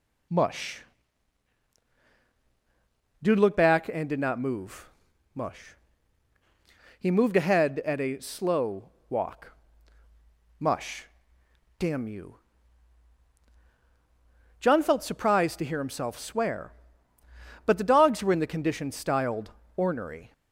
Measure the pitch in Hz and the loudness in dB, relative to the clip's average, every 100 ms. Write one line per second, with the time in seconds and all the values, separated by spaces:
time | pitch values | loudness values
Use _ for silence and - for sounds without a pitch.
0 | _ _ _ 170 113 - - - - _ | _ _ _ 0 0 -2 -12 -14 -20 _
1 | _ _ _ _ _ _ _ _ _ _ | _ _ _ _ _ _ _ _ _ _
2 | _ _ _ _ _ _ _ _ _ _ | _ _ _ _ _ _ _ _ _ _
3 | _ _ 190 214 202 196 165 160 - 160 | _ _ 2 4 4 6 4 4 0 -8
4 | 151 143 135 120 135 117 95 - - _ | -4 -2 -2 -2 -4 -6 -8 -16 -20 _
5 | _ _ _ 135 113 - - - _ _ | _ _ _ -10 -10 -10 -20 -20 _ _
6 | _ _ _ _ _ _ _ _ - _ | _ _ _ _ _ _ _ _ -20 _
7 | 185 185 240 190 160 185 147 139 156 143 | 0 2 4 2 4 4 4 0 -4 -2
8 | 135 135 - - 180 165 117 98 107 _ | -4 -6 -12 -6 -2 0 -2 -6 -12 _
9 | _ 120 90 - - _ _ _ _ _ | _ -4 -4 -10 -20 _ _ _ _ _
10 | _ _ _ _ _ _ 156 113 - - | _ _ _ _ _ _ -2 -2 -4 -16
11 | - _ _ _ _ _ _ _ 170 143 | -18 _ _ _ _ _ _ _ -4 -4
12 | 110 104 - - _ _ _ _ _ _ | -6 -10 -14 -20 _ _ _ _ _ _
13 | _ _ _ _ _ _ _ _ _ _ | _ _ _ _ _ _ _ _ _ _
14 | _ _ _ _ _ _ 233 302 311 285 | _ _ _ _ _ _ 4 4 4 0
15 | - - 220 202 165 - 135 151 139 - | 0 -2 2 2 2 -2 -6 -4 -6 -6
16 | 123 - - 220 220 104 - - - _ | -6 -8 -8 -4 -2 -4 -12 -20 -20 _
17 | _ _ _ - - - - 196 202 269 | _ _ _ -20 -20 -6 0 0 4 6
18 | 311 220 196 175 156 165 156 - 143 - | 6 4 0 0 0 -2 -2 -2 -8 -6
19 | - 135 131 110 110 - _ - 185 139 | -2 0 0 -4 -10 -18 _ -2 -2 -2
20 | 87 78 - _ _ | -8 -12 -16 _ _